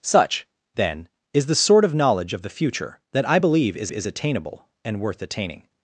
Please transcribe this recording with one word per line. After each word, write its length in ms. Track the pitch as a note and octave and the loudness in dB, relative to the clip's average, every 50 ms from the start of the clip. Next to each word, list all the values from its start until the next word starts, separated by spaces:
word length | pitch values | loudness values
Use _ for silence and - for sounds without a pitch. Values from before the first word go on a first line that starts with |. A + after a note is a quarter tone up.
| - | -4
Such, 440 | - - F#3 F#2+ - - - - _ _ _ _ _ _ | 4 4 4 4 4 -2 -8 -8 _ _ _ _ _ _
then, 360 | - G2+ E2+ D#2 D#2 F2 _ _ _ _ _ | -2 0 0 -2 -6 -12 _ _ _ _ _
is 140 | - C#3+ C3+ | -2 -2 0
the 80 | C#3+ D#3 | 2 0
sort 320 | - - - G#3 G#3+ G#3 | 0 4 6 6 6 6
of 80 | F#3 D3 | 4 2
knowledge 400 | D3 C#3+ C3 G#2+ F2+ F2+ F2+ A2 | 2 2 2 2 0 -2 -6 -8
of 80 | F#2+ | -8
the 80 | F2 G2 | -8 -12
future 500 | - - D#3+ C3+ - - D2+ - - _ _ _ | -6 -4 -4 -4 -2 -6 -10 -10 -12 _ _ _
that 160 | - - - - | -4 -2 0 2
I 80 | D#3 | 2
believe 400 | F#3 F3 E3 D3+ E3 C#3 G2+ E2+ | 2 4 4 2 2 2 0 -2
is 140 | - G#2+ F#2+ | -4 -8 -8
is 140 | - G#2 G2 | -8 -6 -8
attainable 640 | G2+ - - - D3+ C#3 G2 D#2 D#2 - - _ _ _ _ _ | -8 -6 -4 -4 -2 -4 -4 -6 -8 -14 -16 _ _ _ _ _
and 160 | A#2 G#2+ G2+ | -8 -6 -4
worth 200 | G#2 G#2+ F#2 _ | -4 -6 -6 _
attaining. 460 | F#2+ F2 - A2 G2+ F2 C#2+ C#2 _ _ _ _ | -10 -10 -8 -8 -6 -8 -8 -14 _ _ _ _